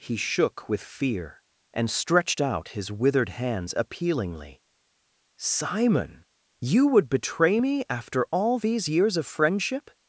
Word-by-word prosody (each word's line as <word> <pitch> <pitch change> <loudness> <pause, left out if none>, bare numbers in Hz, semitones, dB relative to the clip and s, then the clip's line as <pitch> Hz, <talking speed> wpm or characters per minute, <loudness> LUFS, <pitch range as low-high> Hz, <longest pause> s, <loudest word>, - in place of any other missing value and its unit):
He 120 - -5
shook 105 - -1
with - - -2
fear 100 - -5 0.3
and 115 0 -1
stretched 170 +8 +2
out 140 -2 -2
his 100 -2 -7
withered 130 +3 +2
hands 115 -8 -4
appealingly. 100 - -4 0.7
"Simon, 225 0 0 0.4
you 235 - +4
would 210 - +5
betray 165 - +2
me 270 +2 +1
after 125 0 -2
all 235 +6 +1
these 220 -6 -1
years 185 +6 +3
of 160 -5 -1
friendship?" 195 - 0
145 Hz, 130 wpm, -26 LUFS, -, 0.7 s, would